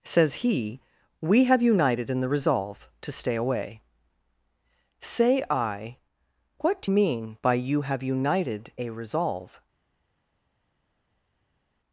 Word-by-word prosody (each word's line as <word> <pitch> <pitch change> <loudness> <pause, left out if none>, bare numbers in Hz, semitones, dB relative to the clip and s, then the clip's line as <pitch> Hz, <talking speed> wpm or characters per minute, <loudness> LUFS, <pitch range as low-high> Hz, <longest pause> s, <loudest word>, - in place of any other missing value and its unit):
Says 160 -4 +3
he, 130 - -2 0.4
"We 200 +11 +5
have 255 -1 +5
united 140 - +3
in 130 -1 -1
the 130 - -1
resolve 135 -9 -1
to - - -6
stay 120 - -3
away." 115 -2 -3 1.2
Say 250 +3 +2
I, 110 +1 -3 0.6
"What 370 +5 0
do 195 - -2
mean 125 - +1
by 125 -1 +4
'you' 135 +4 0
have 135 -2 -4
united 130 - -2
a 120 -1 -6
resolve? 115 - -5
130 Hz, 110 wpm, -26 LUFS, 115-180 Hz, 1.2 s, We